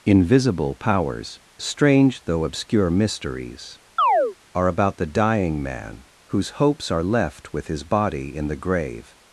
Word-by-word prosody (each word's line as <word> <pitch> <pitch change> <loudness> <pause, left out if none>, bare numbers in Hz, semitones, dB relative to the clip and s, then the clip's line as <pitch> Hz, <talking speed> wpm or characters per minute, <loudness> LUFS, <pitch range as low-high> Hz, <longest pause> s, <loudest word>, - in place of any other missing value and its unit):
Invisible 95 - +4
powers, - - -2 0.2
strange 135 -3 +4
though 85 -1 -1
obscure 90 - 0
mysteries, 85 - -3 0.8
are 90 0 +2
about 100 +2 +1
the 90 - -2
dying 90 -2 0
man, 65 -3 -10 0.2
whose 100 -2 -3
hopes 145 0 +1
are 80 - -1
left 105 -3 -2
with - - -6
his 75 -3 -6
body 80 -7 -2
in 75 -1 -4
the 75 -1 -5
grave. 90 +2 -4
90 Hz, 135 wpm, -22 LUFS, 75-105 Hz, 0.8 s, Invisible